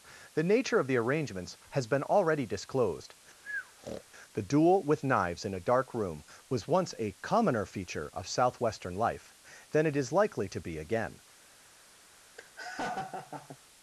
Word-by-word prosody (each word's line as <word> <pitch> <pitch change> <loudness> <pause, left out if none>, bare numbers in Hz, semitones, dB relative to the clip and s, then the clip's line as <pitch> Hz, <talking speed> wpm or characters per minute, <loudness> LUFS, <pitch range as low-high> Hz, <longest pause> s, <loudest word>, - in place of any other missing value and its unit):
The 155 - +1
nature 235 +6 +4
of - - 0
the 130 -1 +2
arrangements 115 - -2
has 140 -3 -1
been 135 +4 +1
already 155 - +3
disclosed. 450 -3 -2 1.2
The - - -3
duel 170 +7 +6
with 150 -1 +1
knives 95 -9 +1
in 100 -2 -4
a 95 - -7
dark 125 +6 +2
room 90 -10 -4 0.2
was 125 -7 -2
once 180 +2 +2
a 105 -4 -4
commoner 180 - +2
feature 95 -1 -7
of - - -9
Southwestern 115 -7 0
life - - -2 0.4
than 155 +1 +5
it 155 -3 +1
is 145 -3 0
likely 195 - +2
to - - -8
be 80 -3 -9
again. 105 +6 -4
130 Hz, 140 wpm, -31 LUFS, 105-160 Hz, 1.2 s, duel